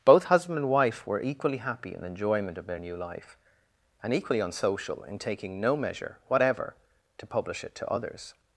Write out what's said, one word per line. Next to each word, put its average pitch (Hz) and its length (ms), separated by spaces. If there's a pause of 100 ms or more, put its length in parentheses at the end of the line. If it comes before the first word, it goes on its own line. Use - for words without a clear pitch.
Both 165 220
husband 175 340
and 139 120
wife 131 360
were 101 140
equally 135 380
happy 113 360
in - 80
the 90 60
enjoyment 98 480
of 87 100
their 87 140
new 87 180
life, 87 420 (640)
and 120 120
equally 139 260
unsocial 95 640
in 98 140
taking 98 420
no 123 160
measure 107 420 (100)
whatever 131 480 (420)
to - 80
publish 87 380
it - 120
to - 120
others. - 460 (220)